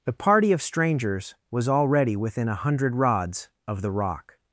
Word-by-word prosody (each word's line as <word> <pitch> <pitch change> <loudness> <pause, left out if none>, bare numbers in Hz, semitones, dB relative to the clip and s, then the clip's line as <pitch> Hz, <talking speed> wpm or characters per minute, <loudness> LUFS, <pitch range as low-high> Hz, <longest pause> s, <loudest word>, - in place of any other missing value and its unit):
The 125 - -3
party 210 - +4
of 175 -7 +1
strangers 125 - -1 0.2
was 120 +2 -1
already 140 -4 +3
within 115 +3 -3
a 110 - -2
hundred 135 +1 -1
rods 110 -9 0 0.2
of 105 -2 -6
the 105 -1 -3
rock. 95 -6 -5
120 Hz, 170 wpm, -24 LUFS, 105-145 Hz, 0.2 s, party